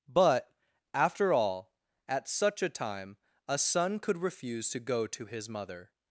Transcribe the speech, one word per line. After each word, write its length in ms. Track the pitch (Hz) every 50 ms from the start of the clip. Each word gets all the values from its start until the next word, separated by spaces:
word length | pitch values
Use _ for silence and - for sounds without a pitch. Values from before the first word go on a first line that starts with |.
| _
But, 400 | - 127 170 190 165 131 123 - _ _ _ _ _ _ _ _ _ -
after 380 | 139 151 175 - - 202 190
all, 420 | 165 123 110 101 92 92 98 _ _ _ _ _ _ _ _
at 200 | - 135 135 -
such 340 | - - - 208 208 202 -
a 80 | 190 165
time 480 | - - 139 110 101 98 95 95 101 _ _ _ _ _ _
a 100 | - 139
son 420 | 139 - - - 175 175 190 208 208
could 180 | - 214 196
refuse 520 | 170 175 185 - - - 120 117 113 110 -
to 100 | - 127
go 280 | 113 117 127 117 110
to 180 | 107 - - 117
his 240 | 101 117 113 104 113
mother. 420 | 113 104 98 90 90 87 90 _ _ _ _ _